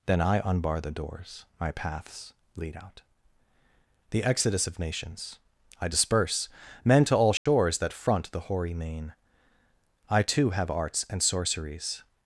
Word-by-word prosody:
Then 95 -4 +2
I 100 +4 +3
unbar 85 -4 -1
the 75 - -8
doors: 75 -1 -11
my - - -3
paths - - -9 0.2
lead 80 -2 -9
out 95 +4 -18 1.1
The 110 +1 -1
exodus 120 -7 +2
of 90 +1 -10
nations: 80 -3 -7 0.4
I - - -3
disperse - - +2 0.3
Men 135 +4 +8
to 135 -1 +4
all 110 -2 +6
shores 90 - +3
that - - -3
front - - -1
the 90 - -9
hoary 90 -3 -3
main. 80 -1 -8 1.0
I 105 0 +4
too 140 +4 +3
have 95 -4 -2
arts 85 -3 -2
and 95 - -6
sorceries 85 -3 0
90 Hz, 145 wpm, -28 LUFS, 80-105 Hz, 1.1 s, Men